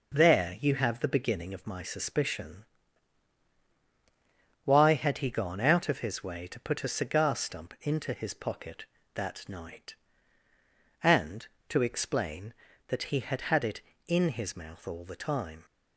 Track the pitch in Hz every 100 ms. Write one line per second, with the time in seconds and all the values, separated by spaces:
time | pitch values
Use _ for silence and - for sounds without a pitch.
0 | _ 139 165 120 87 98 143 135 127 120
1 | 139 131 127 92 87 95 - 92 92 95
2 | - - 139 - 80 90 - _ _ _
3 | _ _ _ _ _ _ _ _ _ _
4 | _ _ _ _ _ _ - 139 156 151
5 | 151 139 131 - 92 95 127 175 - 135
6 | 113 - 95 85 90 - - - - -
7 | 127 156 156 123 - 82 82 - 151 156
8 | - - 107 - - - 85 - - _
9 | _ - 95 - - 92 80 - - -
10 | _ _ _ _ _ _ _ _ _ _
11 | 165 151 78 104 - _ _ 147 120 -
12 | - 135 85 78 104 - - _ - 127
13 | - 143 - 131 - 156 113 - _ _
14 | - 175 175 123 98 90 80 85 - 85
15 | 87 87 - 143 85 80 - _ _